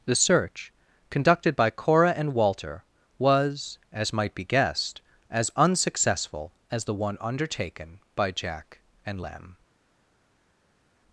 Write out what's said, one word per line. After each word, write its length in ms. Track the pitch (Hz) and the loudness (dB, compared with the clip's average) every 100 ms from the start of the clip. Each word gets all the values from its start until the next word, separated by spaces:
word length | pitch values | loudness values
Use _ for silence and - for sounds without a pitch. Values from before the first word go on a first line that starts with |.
The 100 | - | 0
search 580 | 123 - 170 95 - - _ _ _ _ | 2 4 4 2 -10 -18 _ _ _ _
conducted 440 | 143 139 170 170 | 2 4 4 2
by 140 | 143 110 | 2 0
Cora 440 | - - 160 175 | 2 2 4 4
and 200 | 160 151 | 2 -2
Walter 500 | 120 104 95 76 73 _ _ _ _ | 2 2 0 -10 -12 _ _ _ _
was, 580 | 131 139 143 143 - - _ | 4 4 2 -4 -12 -16 _
as 220 | 107 110 | -6 -2
might 200 | 110 104 | -2 -2
be 120 | - | -4
guessed, 560 | 92 127 107 78 - - _ _ _ | 0 2 2 -2 -8 -12 _ _ _
as 220 | 117 113 | -2 -2
unsuccessful 1000 | - 165 180 - - 120 95 - 76 78 _ _ | 2 2 4 0 0 0 0 -6 -10 -12 _ _
as 140 | 120 | -6
the 100 | 113 | -4
one 220 | 101 104 101 | -4 -4 -4
undertaken 800 | 113 131 156 - 87 - 82 87 _ | -6 -6 -6 -6 -8 -8 -16 -18 _
by 160 | - 98 | -2 -2
Jack 500 | 92 92 78 - - _ _ | -2 -8 -10 -14 -20 _ _
and 160 | - 95 | -10 -8
Lem. 380 | 80 82 85 92 _ _ _ _ _ _ _ _ _ _ _ _ _ _ _ | -10 -12 -18 -20 _ _ _ _ _ _ _ _ _ _ _ _ _ _ _